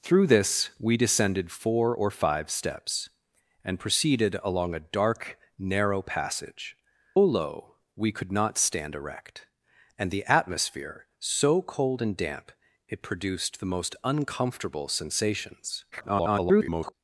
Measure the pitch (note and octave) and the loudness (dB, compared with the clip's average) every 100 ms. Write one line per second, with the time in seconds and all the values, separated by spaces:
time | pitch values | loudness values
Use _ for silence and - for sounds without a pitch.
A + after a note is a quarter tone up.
0 | - F#3 F#3+ A2 G2 - - _ A2 A#2 | 6 6 8 6 6 0 -4 _ 0 4
1 | A#2 - G2+ F#2+ E2 - A2+ A#2 A#2 A2+ | 4 4 4 2 -4 -4 0 2 2 2
2 | G2+ - D#2+ D2+ D#2 - E2+ C#2 - - | -2 2 0 0 -2 -4 -4 -6 -8 -8
3 | - _ _ _ _ _ - F#2 G#2+ - | -8 _ _ _ _ _ -6 -6 -2 0
4 | D#3 B2+ G#2 F#2+ G2+ F2+ F2 E2 D#2 G2+ | 2 4 2 2 0 0 0 -4 -4 0
5 | G#2+ A2+ - - _ - F#2+ G2 G#2 G2 | 2 0 -8 -14 _ -8 -2 2 2 0
6 | - - - - - - - - _ _ | -2 -4 -4 -6 -10 -14 -16 -16 _ _
7 | _ F#3+ G3 G#2+ D2+ D#2 - _ _ - | _ 4 4 4 0 -8 -16 _ _ -2
8 | A2 - F2+ G2+ G#2+ - - E2 D2+ D2+ | -2 -2 -4 0 0 0 -2 -2 -6 -8
9 | D2 - - - - _ _ _ _ - | -10 -12 -18 -20 -20 _ _ _ _ -6
10 | F#2+ G2 - D3 - E2+ - - C#2+ - | -4 -4 2 2 2 -4 -4 -6 -12 -14
11 | _ _ - - C#3+ F3 - - C3 B2+ | _ _ -6 2 4 2 0 -2 -2 0
12 | A2+ F#2 E2 C#2+ - _ _ _ _ - | -4 -2 -4 -6 -14 _ _ _ _ -12
13 | - F#2 G2 F#2 - - F#2+ F2+ E2+ - | -8 -4 -4 -4 -6 -6 -4 -4 -4 -6
14 | B2+ D3 C#3 - B2+ - F#2 D2+ C#2+ - | -2 -2 -4 -2 -4 -2 -8 -6 -6 -6
15 | D#2 - G#2+ G2+ - - - - - - | -4 -2 -2 -2 -8 -14 -12 -12 -12 -16
16 | - G2+ F2+ G#2 F2+ G#3 - E2 D#2 _ | -2 0 2 2 4 4 4 -4 -4 _